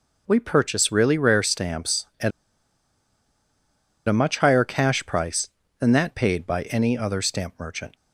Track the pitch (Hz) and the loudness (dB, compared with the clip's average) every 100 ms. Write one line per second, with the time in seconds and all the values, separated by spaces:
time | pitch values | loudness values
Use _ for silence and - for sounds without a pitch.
0 | _ _ - 226 - 151 - 104 - 104 | _ _ 0 0 2 0 2 -2 0 2
1 | 120 156 131 107 98 - 90 80 - - | 2 4 4 2 2 -2 -4 -4 -4 -6
2 | - _ 110 - _ _ _ _ _ _ | -8 _ -4 -4 _ _ _ _ _ _
3 | _ _ _ _ _ _ _ _ _ _ | _ _ _ _ _ _ _ _ _ _
4 | 110 107 147 - 147 127 120 - 135 131 | -2 0 -2 2 4 4 2 0 0 0
5 | - 87 82 - - _ _ _ 120 131 | -2 -4 -2 -6 -8 _ _ _ 2 2
6 | 170 - 113 90 87 87 - 117 117 120 | 0 -2 0 0 -2 -4 -2 -2 0 -2
7 | 107 98 - - 87 - 82 - 85 _ | -4 -4 -4 -6 -10 -10 -12 -12 -14 _
8 | _ | _